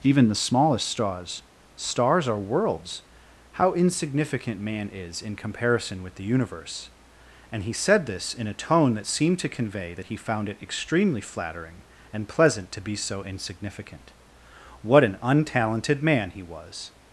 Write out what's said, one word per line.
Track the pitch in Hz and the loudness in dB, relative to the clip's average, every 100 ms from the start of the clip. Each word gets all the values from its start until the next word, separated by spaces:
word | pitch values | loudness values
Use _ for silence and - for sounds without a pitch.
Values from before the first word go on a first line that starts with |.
Even | 135 139 117 | 6 6 6
the | |
smallest | 101 - 127 156 117 - | 4 0 2 4 2 -2
stars | - 104 90 90 - - _ - | -2 -2 -4 -10 -14 -16 _ -20
stars | - - - 123 175 131 | -10 -6 0 2 2 2
are | 107 | -2
worlds! | 98 139 208 82 - - - - - - - | 0 0 0 -4 -8 -14 -16 -20 -20 -20 -14
How | - 185 | 2 2
insignificant | 175 180 180 156 139 147 127 - 98 | 4 2 2 -2 -2 -2 -4 -4 -6
man | 104 107 101 | -6 -6 -6
is | 98 87 82 | -8 -10 -10
in | 107 | -10
comparison | 101 107 - 120 120 - 95 | -8 -8 -2 2 2 0 -8
with | 92 | -10
the | - | -8
universe." | 98 127 113 85 73 - - - - - - - - | 0 0 0 -6 -12 -14 -14 -20 -20 -20 -20 -20 -10
And | 113 | -6
he | 98 | -6
said | 107 - 208 131 | -2 4 4 2
this | 92 - | -6 -8
in | - 107 | -6 -6
a | |
tone | 98 - 165 139 | -6 2 4 6
that | 107 98 | 2 -2
seemed | - 156 180 | 0 2 2
to | 147 | -2
convey | - 110 101 87 | -4 -4 -4 -8
that | 87 - | -10 -8
he | 107 | -8
found | - 107 104 | -4 -4 -4
it | 98 | -8
extremely | - - - 160 202 123 | -10 -10 0 2 2 0
flattering | - - 85 82 82 90 - - - | -4 -6 -6 -8 -12 -16 -20 -20 -10
and | 107 104 | -8 -4
pleasant | - 160 113 92 | 4 4 4 -8
to | - | -10
be | 98 | -6
so | 104 - 98 | -6 -6 -8
insignificant. | 98 95 - 90 101 - - - - - - - - - - - | -8 -10 -10 -10 -10 -10 -16 -18 -20 -20 -20 -20 -20 -20 -20 -12
What | 104 139 | 8 8
an | 120 95 | 8 2
untalented | 120 147 151 127 110 113 - 147 | 4 4 4 2 2 0 0 0
man | 160 135 95 | 2 2 0
he | 98 | -8
was! | 85 80 82 - - _ _ | -12 -14 -14 -16 -18 _ _